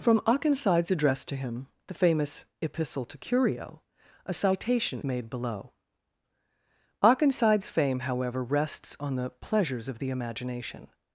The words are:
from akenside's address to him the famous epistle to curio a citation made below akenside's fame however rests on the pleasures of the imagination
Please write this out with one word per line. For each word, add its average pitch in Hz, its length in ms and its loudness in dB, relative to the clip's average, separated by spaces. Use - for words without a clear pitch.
from 226 200 6
akenside's 190 680 2
address 147 360 2
to 139 100 -4
him 131 320 -6
the - 80 -14
famous 160 520 0
epistle 147 440 -4
to - 120 -14
curio - 640 -2
a 180 80 -6
citation 190 680 0
made 123 280 -4
below 120 420 -6
akenside's 226 680 4
fame 135 300 0
however 127 440 -2
rests 143 560 -2
on 143 140 -2
the 127 160 -2
pleasures 131 580 -2
of 117 80 -8
the 131 140 -4
imagination 123 760 -6